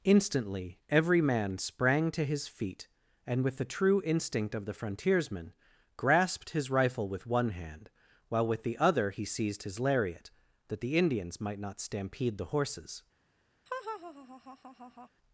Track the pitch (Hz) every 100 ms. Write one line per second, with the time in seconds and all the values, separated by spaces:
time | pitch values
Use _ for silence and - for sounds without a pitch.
0 | 185 202 - 139 104 98 90 - _ 147
1 | 165 175 147 117 101 95 - - 127 143
2 | 165 160 143 147 - - 101 - - _
3 | _ _ - 123 131 131 - - 190 196
4 | 160 160 - 117 107 110 101 101 107 98
5 | 190 185 143 92 82 - _ _ _ -
6 | 123 160 180 - - 160 131 131 127 127
7 | 101 95 117 120 120 90 82 78 104 _
8 | _ _ _ 113 113 113 117 117 160 151
9 | 101 107 104 - 107 101 104 95 131 135
10 | 95 82 - _ _ _ _ 107 123 160
11 | 175 117 87 - 104 101 101 95 - 104
12 | 98 - 123 101 90 147 139 - - -
13 | _ _ _ _ _ _ _ 508 427 427
14 | 339 285 254 254 269 269 254 254 247 247
15 | 240 _ _